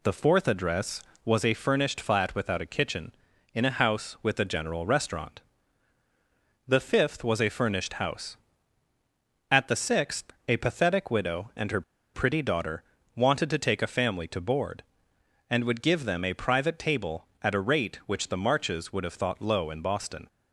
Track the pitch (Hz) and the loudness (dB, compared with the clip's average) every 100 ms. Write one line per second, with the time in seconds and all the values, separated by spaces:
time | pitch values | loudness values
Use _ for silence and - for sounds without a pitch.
0 | 110 - 147 185 - 92 90 85 - - | -2 2 4 4 4 0 0 0 -2 -8
1 | - _ - 110 117 110 - 139 139 - | -14 _ 2 4 4 2 0 2 0 -2
2 | - 101 92 101 95 85 82 - 143 90 | 2 2 2 -2 -2 -4 -2 -2 -2 -4
3 | 80 _ _ _ _ 113 127 127 120 107 | -8 _ _ _ _ -2 -2 2 2 2
4 | - - 110 104 95 85 80 82 85 143 | -6 -4 -2 0 -2 -2 -4 -4 0 0
5 | - 82 80 - _ _ _ _ _ _ | 0 -8 -8 -14 _ _ _ _ _ _
6 | _ _ _ _ _ _ - 131 - 226 | _ _ _ _ _ _ 2 2 4 4
7 | 147 - 117 110 107 - 117 98 - - | 4 0 0 2 2 2 0 0 -4 -4
8 | 90 - - - _ _ _ _ _ _ | -4 -4 -12 -16 _ _ _ _ _ _
9 | _ _ _ _ _ 135 - 117 - 226 | _ _ _ _ _ 2 4 -2 2 0
10 | 147 - - _ - 117 123 - 170 190 | 0 -8 -12 _ -2 0 0 2 2 2
11 | - 110 90 85 101 - 104 107 - _ | 0 -2 0 -4 -8 -6 -4 -4 -6 _
12 | _ - 127 156 127 85 85 80 _ _ | _ -2 0 0 0 -2 -2 -8 _ _
13 | _ - 123 139 151 147 - 107 - - | _ 2 4 4 0 0 0 0 0 0
14 | 120 92 82 95 90 139 92 85 - _ | 0 -2 -6 -6 -2 -2 -2 -8 -18 _
15 | _ _ _ _ _ 120 120 117 151 175 | _ _ _ _ _ 0 0 0 0 0
16 | 117 87 92 90 - 127 147 160 160 139 | 0 -2 -2 -2 0 2 0 -2 -2 -2
17 | 95 80 _ _ 110 98 98 151 101 - | -4 -8 _ _ 0 0 2 0 0 -8
18 | - 101 - 92 107 147 - 82 - 95 | -6 -4 -2 -2 0 0 -2 -6 -4 -6
19 | 87 - 92 - 104 104 80 78 90 101 | -6 -4 -4 -2 0 0 0 -4 -2 -2
20 | - 78 - _ _ | -6 -12 -16 _ _